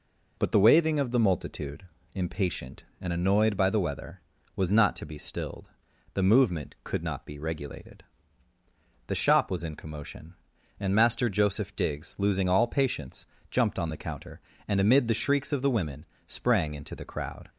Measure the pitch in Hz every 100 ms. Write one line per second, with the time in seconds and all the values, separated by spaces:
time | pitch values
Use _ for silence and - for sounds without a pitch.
0 | _ _ _ _ 92 104 104 156 156 151
1 | 127 120 107 87 85 - 71 73 92 _
2 | _ 98 87 - 92 - 65 67 - _
3 | 90 85 90 101 110 98 98 104 82 69
4 | 69 90 _ _ _ - 87 104 101 -
5 | 76 76 - - 76 - - _ _ _
6 | _ - 95 117 117 85 71 - - 92
7 | 82 73 - 73 78 78 71 - - -
8 | - _ _ _ _ _ _ _ _ _
9 | - 95 - 151 - 90 80 76 80 76
10 | 73 - 80 - _ _ _ _ 98 101
11 | 117 - 120 95 104 - 98 - 87 73
12 | - - 101 95 92 92 117 - 135 -
13 | 67 - - _ _ - 113 - 82 80
14 | 85 73 71 76 _ _ - 98 101 135
15 | 120 110 - 143 - 139 135 117 80 71
16 | - _ - - 123 110 78 73 73 73
17 | 73 - 71 73 -